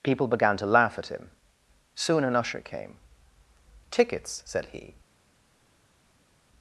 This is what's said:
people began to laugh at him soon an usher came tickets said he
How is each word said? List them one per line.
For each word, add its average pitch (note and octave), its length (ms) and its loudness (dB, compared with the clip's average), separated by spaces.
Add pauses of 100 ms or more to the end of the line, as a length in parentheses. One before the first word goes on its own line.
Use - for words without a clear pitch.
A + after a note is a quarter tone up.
people C3 240 2
began A2 300 2
to G#2 80 -4
laugh A2+ 320 4
at - 100 -10
him - 220 -12 (640)
soon D#3+ 300 0
an B2+ 120 0
usher A#2+ 240 -2
came - 380 -12 (920)
tickets - 540 0
said - 220 -6
he - 280 -16 (1700)